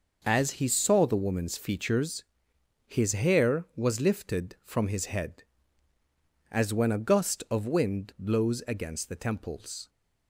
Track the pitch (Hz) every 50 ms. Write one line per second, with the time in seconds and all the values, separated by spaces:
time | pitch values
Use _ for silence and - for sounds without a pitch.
0 | _ _ _ _ _ 110 110 123 139 139 - - 139 123 - - - - 208 202
1 | 170 123 110 101 95 98 92 90 85 85 - - - - 101 90 - - 113 120
2 | 147 165 - - - _ _ _ _ _ _ _ _ _ _ _ _ _ - 127
3 | 113 98 - 95 120 170 190 170 120 117 135 165 175 _ _ - 117 123 113 110
4 | 135 185 202 - - - 110 90 87 92 - _ _ - - 123 107 95 104 98
5 | - - 101 98 82 82 - - - _ _ _ _ _ _ _ _ _ _ _
6 | _ _ _ _ _ _ _ _ _ _ - 110 113 101 107 110 117 113 107 104
7 | 113 - 202 202 180 - - - - _ - 110 107 117 151 175 139 98 98 98
8 | 95 - - - 95 101 110 110 110 117 120 120 - - 117 98 - 80 80 -
9 | - - 92 - - 117 107 90 - 87 76 - - - - - - _ _ _
10 | _ _ _ _ _